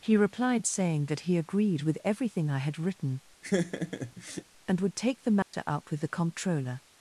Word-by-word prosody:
He 220 -1 +6
replied 230 +1 +3
saying 165 -7 +2
that 150 0 -2
he 180 +2 +2
agreed 180 -1 +2
with 155 0 +1
everything 200 - 0
I 140 - +1
had 150 +4 -2
written, 160 -7 -2 1.5
and 190 -1 +2
would 200 -3 +1
take 250 +3 0
the 245 - 0
matter 200 -3 +2
up 150 +2 -3
with 155 0 -3
the 160 - 0
Comptroller. 165 -7 -1
175 Hz, 170 wpm, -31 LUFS, 150-205 Hz, 1.5 s, He